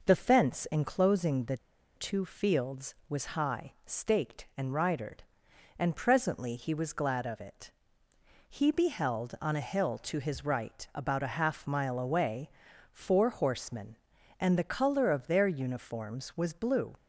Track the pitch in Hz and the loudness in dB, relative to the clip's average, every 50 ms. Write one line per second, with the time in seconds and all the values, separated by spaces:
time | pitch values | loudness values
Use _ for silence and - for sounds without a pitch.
0 | - - 185 - - - 254 254 160 127 - - - - - 151 147 - - - | 6 6 4 4 6 6 6 6 6 4 0 -4 -8 -2 0 0 0 0 2 4
1 | 185 190 208 185 170 160 139 131 120 120 135 - _ _ _ _ _ _ _ _ | 4 4 4 4 2 2 2 0 0 -2 -4 -6 _ _ _ _ _ _ _ _
2 | - - - 196 190 - - - - 208 180 139 123 131 139 131 135 - - - | -6 -2 -2 -2 -2 -4 -4 -2 2 4 4 2 2 -2 -6 -10 -12 -14 -14 -16
3 | - - 147 143 - - - 160 151 139 123 - - 135 _ _ _ - - - | -8 -6 -6 -4 -4 -4 -2 -2 0 0 -2 -4 -6 -14 _ _ _ -12 -12 -8
4 | - - 220 196 131 - - - - - _ - 135 131 131 151 170 185 170 123 | 0 2 2 2 0 -4 -10 -20 -20 -14 _ -6 -4 -2 0 0 0 0 0 -2
5 | 107 - - - - _ _ _ _ _ _ - - _ _ - 170 170 156 - | -4 -10 -12 -16 -20 _ _ _ _ _ _ -20 -20 _ _ -2 -2 -2 -2 0
6 | - 233 254 262 - 180 - - 127 120 120 - - - 160 151 160 151 - - | 4 4 4 4 4 0 -4 -4 -4 -6 -6 -6 -4 -4 -2 -2 -4 -6 -4 -2
7 | 151 139 131 127 123 120 110 - 98 98 _ _ - - _ _ _ _ _ _ | -2 0 0 -2 -4 -4 -8 -8 -12 -16 _ _ -20 -20 _ _ _ _ _ _
8 | _ _ _ _ _ _ - - _ _ - - 285 294 302 - 349 339 247 - | _ _ _ _ _ _ -20 -20 _ _ -4 2 2 2 4 4 0 0 0 0
9 | 156 131 117 110 120 123 - - - 156 151 151 123 - - 196 190 131 113 113 | 0 0 0 -2 -4 -8 -8 -6 -2 -2 -2 -2 -4 -2 0 0 0 0 0 -4
10 | - - - 151 123 151 139 123 135 147 143 120 113 - - - - - _ 143 | -6 -6 -6 -4 -4 -4 -6 -4 -2 -2 -2 -2 -2 -6 -12 -16 -18 -12 _ -6
11 | 127 - 139 135 139 127 - 156 160 156 151 - - 143 143 143 139 131 123 123 | -4 -2 -2 -2 -2 -4 -2 0 0 0 -2 -4 -6 -4 -2 -2 -2 -2 -2 -4
12 | 127 127 151 175 160 113 110 123 147 - - - - - - - - _ _ - | -2 0 0 0 0 0 -2 -6 -10 -12 -16 -20 -20 -20 -20 -20 -20 _ _ -18
13 | - - 190 190 214 247 - - 165 135 123 - - - 123 110 101 110 113 _ | -2 2 4 4 4 2 2 0 0 0 0 -2 -6 -8 -10 -10 -10 -12 -16 _
14 | _ _ _ _ _ _ - _ - 185 180 170 175 - - - 262 277 285 277 | _ _ _ _ _ _ -8 _ 2 4 4 4 2 -2 0 2 2 2 4 2
15 | 262 202 151 135 120 - 165 190 202 196 170 135 131 127 127 120 - - 117 113 | 2 2 2 0 0 2 2 4 4 2 0 -2 -2 -4 -4 -6 -8 -8 -8 -6
16 | 110 107 113 131 - - - - 170 170 156 - 220 240 269 226 117 110 - - | -6 -6 -8 -8 -10 -10 -4 -4 -4 -4 -4 -4 -2 0 0 0 0 -4 -10 -18
17 | _ | _